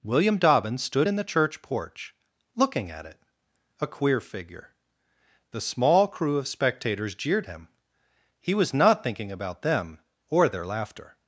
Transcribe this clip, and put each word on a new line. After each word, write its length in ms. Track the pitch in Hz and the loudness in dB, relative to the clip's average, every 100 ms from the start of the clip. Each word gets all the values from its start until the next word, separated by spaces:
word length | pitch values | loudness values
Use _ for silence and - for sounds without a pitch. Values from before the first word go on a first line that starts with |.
William 340 | 104 127 208 202 | 0 2 2 4
Dobbin 420 | 165 135 110 127 | 4 4 2 -6
stood 280 | - 135 | -2 0
in 120 | 170 202 | 0 0
the 80 | |
church 360 | 104 160 151 - | -2 0 0 -2
porch, 540 | - 117 82 - - _ _ _ _ | -6 -6 -6 -14 -18 _ _ _ _
looking 340 | 233 262 147 92 | 0 0 0 -6
at 160 | 78 | -12
it, 140 | 80 - _ _ _ _ _ _ | -14 -18 _ _ _ _ _ _
a 60 | 147 | -8
queer 340 | - 139 127 | -2 0 0
figure. 540 | - 101 87 87 - _ _ _ _ _ _ _ _ | -4 -14 -12 -18 -20 _ _ _ _ _ _ _ _
The 100 | 113 | -10
small 460 | - - 127 180 202 | -8 0 4 6 4
crew 300 | - 156 143 | 0 -2 -2
of 100 | 131 | -4
spectators 680 | - 135 117 120 101 104 | 0 -2 0 -4 -4 -6
jeered 320 | 95 139 208 - | -6 -4 -4 -4
him. 200 | 80 85 _ _ _ _ _ _ _ | -16 -18 _ _ _ _ _ _ _
He 160 | - | -2
was 180 | 208 185 | 0 2
not 300 | 135 190 220 | 6 6 4
thinking 260 | 127 101 104 | -2 -6 -8
about 340 | 92 98 87 | -6 -8 -4
them 360 | 151 139 85 80 _ _ _ | -2 -2 -2 -14 _ _ _
or 180 | 165 165 | 2 2
their 180 | 92 | 0
laughter. 520 | 90 107 107 - - _ | -6 -6 -6 -10 -20 _